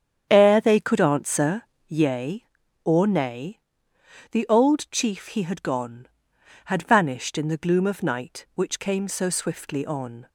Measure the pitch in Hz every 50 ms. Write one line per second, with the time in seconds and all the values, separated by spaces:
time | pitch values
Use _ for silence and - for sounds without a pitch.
0 | _ _ _ _ _ _ 220 202 202 202 208 220 - 233 214 214 _ - 233 202
1 | 190 147 143 143 - - - - 147 147 185 233 _ _ _ _ _ _ 160 151
2 | 156 139 127 123 123 139 190 226 _ _ _ _ _ _ _ _ _ 175 160 165
3 | 190 214 196 160 135 127 120 120 135 180 220 _ _ _ _ _ _ _ _ _
4 | _ _ - - - _ - 226 233 - 220 226 254 285 302 285 - _ - -
5 | - 226 196 - - - - 226 185 156 190 - - 165 135 123 123 117 117 120
6 | 127 _ _ _ _ _ _ _ _ _ - - _ - 202 175 - - 240 208
7 | 180 143 127 120 - - - 165 147 156 160 156 - 175 175 185 185 196 196 -
8 | 196 156 120 123 123 - _ - - _ _ - 190 - - - - 202 196 196
9 | 196 190 - - 185 180 170 - - 170 165 - - - 151 139 139 - 156 139
10 | 131 120 117 117 120 _